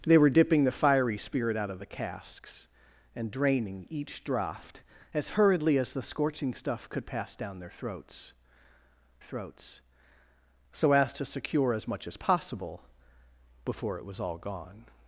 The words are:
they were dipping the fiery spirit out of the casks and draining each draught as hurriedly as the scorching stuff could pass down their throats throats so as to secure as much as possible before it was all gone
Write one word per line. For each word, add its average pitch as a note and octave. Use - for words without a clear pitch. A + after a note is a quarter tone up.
they E3
were D3
dipping D#3
the C3
fiery C3
spirit A#2
out G#2
of F#2
the G2
casks -
and A2+
draining A#2+
each D3
draught G2+
as D3
hurriedly E3
as B2+
the B2+
scorching D3
stuff -
could C3+
pass A2+
down G2+
their F2
throats -
throats -
so C#3+
as C#3
to C3+
secure C3
as A2
much G2+
as F2
possible F#2
before G#2+
it -
was G2
all F2
gone F#2+